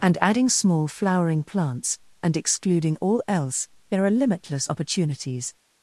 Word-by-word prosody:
And 180 -4 +5
adding 250 +6 +4
small 175 -9 +3
flowering 170 -2 0
plants, 145 -8 -2 0.2
and 170 -2 +1
excluding 160 -1 +1
all 210 +6 +2
else, 155 -9 -1 0.2
there 195 -1 +1
are 200 - +4
limitless 200 - 0
opportunities. 140 -7 -3
170 Hz, 135 wpm, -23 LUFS, 150-200 Hz, 0.2 s, And